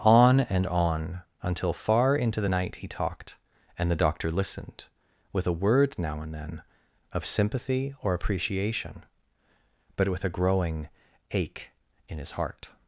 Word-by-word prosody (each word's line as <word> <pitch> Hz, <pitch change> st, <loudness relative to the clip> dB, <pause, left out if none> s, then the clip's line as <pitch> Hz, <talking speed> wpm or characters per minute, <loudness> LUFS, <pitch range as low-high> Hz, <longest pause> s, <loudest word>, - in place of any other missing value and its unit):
On 120 Hz, +4 st, +9 dB
and 95 Hz, -8 st, +1 dB
on 85 Hz, -1 st, -1 dB, 0.2 s
until 90 Hz, -1 st, -1 dB
far 125 Hz, +6 st, +3 dB
into 115 Hz, -6 st, 0 dB
the 100 Hz, -, +1 dB
night 90 Hz, -1 st, -1 dB
he -, -, -10 dB
talked, -, -, -6 dB, 0.4 s
and 85 Hz, 0 st, 0 dB
the 85 Hz, -, +2 dB
doctor 75 Hz, +1 st, +1 dB
listened, 95 Hz, +3 st, -2 dB, 0.5 s
with 95 Hz, -2 st, -1 dB
a 85 Hz, -2 st, 0 dB
word 130 Hz, +7 st, +4 dB
now 75 Hz, -3 st, -3 dB
and 80 Hz, 0 st, -8 dB
then 80 Hz, +1 st, -9 dB, 0.5 s
of -, -, -4 dB
sympathy 130 Hz, +5 st, +2 dB
or 95 Hz, -, +1 dB
appreciation; 95 Hz, +4 st, -2 dB, 0.9 s
but 95 Hz, -, +3 dB
with 95 Hz, 0 st, -2 dB
a 95 Hz, -, +1 dB
growing 90 Hz, -3 st, 0 dB, 0.4 s
ache -, -, -4 dB, 0.4 s
in 80 Hz, -, -9 dB
his 70 Hz, -, -5 dB
heart. -, -, -6 dB
95 Hz, 150 wpm, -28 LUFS, 85-110 Hz, 0.9 s, On